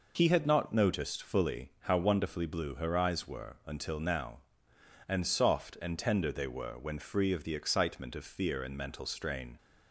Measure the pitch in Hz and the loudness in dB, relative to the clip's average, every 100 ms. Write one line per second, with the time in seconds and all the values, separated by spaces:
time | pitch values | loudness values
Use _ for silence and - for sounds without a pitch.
0 | _ - 170 170 147 151 - 110 101 85 | _ 4 6 6 6 2 4 4 4 2
1 | 71 - - 101 80 60 65 _ - 90 | -4 -6 0 2 2 -2 -10 _ 0 4
2 | 92 101 95 90 82 82 76 65 82 87 | 4 4 2 -2 -2 -2 -4 -4 0 2
3 | 90 87 - 62 53 - - 76 - 78 | 2 0 -6 -10 -10 -14 -10 -8 -4 -4
4 | 82 80 60 57 _ _ _ _ - - | -2 -2 -4 -12 _ _ _ _ -20 -20
5 | - 95 85 - 120 73 - - 87 82 | -2 0 0 4 4 4 -2 -8 -6 -2
6 | - 104 78 67 67 64 58 60 73 76 | 2 2 2 -2 -4 -4 -8 -6 -6 -6
7 | - 101 95 87 76 76 - 98 85 - | -2 2 2 2 -2 -4 0 2 2 0
8 | 65 76 - - 90 67 65 69 69 - | -8 -8 -10 -2 -2 0 -4 -6 -6 -6
9 | - - 78 69 62 58 _ _ _ | -8 -6 -4 -4 -8 -14 _ _ _